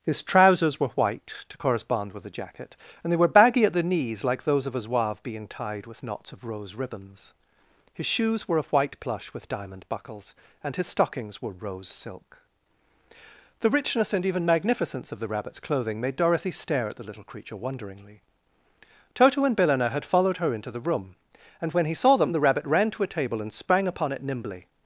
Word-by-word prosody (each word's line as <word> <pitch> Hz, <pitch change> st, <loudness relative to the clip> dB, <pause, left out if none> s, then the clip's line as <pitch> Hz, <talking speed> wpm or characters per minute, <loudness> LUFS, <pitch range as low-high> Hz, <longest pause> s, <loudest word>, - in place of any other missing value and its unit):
His 155 Hz, -3 st, -1 dB
trousers 185 Hz, -6 st, +6 dB
were 145 Hz, -, +1 dB
white, -, -, -2 dB, 0.2 s
to -, -, -15 dB
correspond 115 Hz, -5 st, -1 dB
with -, -, -12 dB
the -, -, -12 dB
jacket, -, -, -12 dB, 0.3 s
and 170 Hz, +1 st, 0 dB
they -, -, +3 dB
were 175 Hz, 0 st, +6 dB
baggy 225 Hz, +4 st, +8 dB
at 205 Hz, -, 0 dB
the 175 Hz, -1 st, +1 dB
knees 130 Hz, -, -2 dB
like 125 Hz, 0 st, -1 dB
those 140 Hz, -2 st, +2 dB
of 135 Hz, -2 st, -6 dB
a 130 Hz, -, -2 dB
zouave 110 Hz, -1 st, -2 dB
being 110 Hz, -4 st, -9 dB
tied 105 Hz, -1 st, -8 dB
with 115 Hz, +2 st, -17 dB
knots 105 Hz, -4 st, -9 dB
of -, -, -18 dB
rose 105 Hz, -4 st, -9 dB
ribbons. 100 Hz, -5 st, -10 dB, 0.6 s
His -, -, -4 dB
shoes 225 Hz, -2 st, +1 dB
were 170 Hz, -4 st, +1 dB
of 155 Hz, -, -3 dB
white 140 Hz, -1 st, +2 dB
plush -, -, -7 dB
with -, -, -11 dB
diamond 95 Hz, -2 st, -9 dB
buckles, 105 Hz, -6 st, -9 dB, 0.3 s
and -, -, -5 dB
his -, -, -2 dB
stockings 105 Hz, -1 st, -2 dB
were -, -, -6 dB
rose 95 Hz, 0 st, -10 dB
silk. -, -, -12 dB, 1.2 s
The 225 Hz, -, +3 dB
richness 240 Hz, -5 st, +1 dB
and 190 Hz, -3 st, 0 dB
even 185 Hz, -2 st, 0 dB
magnificence 170 Hz, -, 0 dB
of -, -, -9 dB
the 115 Hz, -, -5 dB
rabbit's 105 Hz, -1 st, -6 dB
clothing 115 Hz, -7 st, -3 dB
made 130 Hz, +1 st, -3 dB
Dorothy 170 Hz, +3 st, +2 dB
stare 135 Hz, -9 st, -2 dB
at -, -, -9 dB
the -, -, -13 dB
little -, -, -13 dB
creature -, -, -13 dB
wonderingly. 105 Hz, -5 st, -10 dB, 0.9 s
Toto 275 Hz, +2 st, +6 dB
and 260 Hz, -4 st, +2 dB
Billina 140 Hz, -, +3 dB
had 145 Hz, +4 st, -4 dB
followed 185 Hz, 0 st, +3 dB
her 165 Hz, -6 st, 0 dB
into 110 Hz, +3 st, -8 dB
the 120 Hz, -, -7 dB
room 110 Hz, -, -3 dB, 0.5 s
and 165 Hz, 0 st, -3 dB
when 175 Hz, -1 st, +3 dB
he 160 Hz, -, -2 dB
saw 265 Hz, -, +6 dB
them -, -, +2 dB
the 165 Hz, -, 0 dB
rabbit 145 Hz, +1 st, +3 dB
ran 165 Hz, +9 st, +3 dB
to 215 Hz, -1 st, -3 dB
a -, -, -1 dB
table 130 Hz, -10 st, -3 dB
and 105 Hz, 0 st, -8 dB
sprang 185 Hz, -, +2 dB
upon 165 Hz, -5 st, -2 dB
it 140 Hz, -, -6 dB
nimbly. 115 Hz, -9 st, -7 dB
135 Hz, 205 wpm, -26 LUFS, 110-175 Hz, 1.2 s, baggy